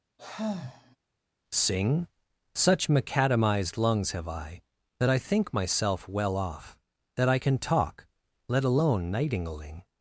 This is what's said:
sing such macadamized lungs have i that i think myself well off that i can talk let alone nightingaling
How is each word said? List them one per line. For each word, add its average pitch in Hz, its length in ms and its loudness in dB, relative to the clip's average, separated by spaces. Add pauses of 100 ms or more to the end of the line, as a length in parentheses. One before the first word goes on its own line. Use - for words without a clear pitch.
(1500)
sing 110 560 0 (460)
such - 340 2
macadamized 117 880 2
lungs 110 340 0
have 85 160 -6
i 80 340 -10 (360)
that 123 120 2
i 131 100 2
think - 340 0
myself 98 560 -2
well 98 280 0
off 87 420 -6 (380)
that 127 120 2
i 131 100 4
can 131 220 2
talk - 480 0 (420)
let 135 160 0
alone 123 480 2
nightingaling 85 720 -4 (180)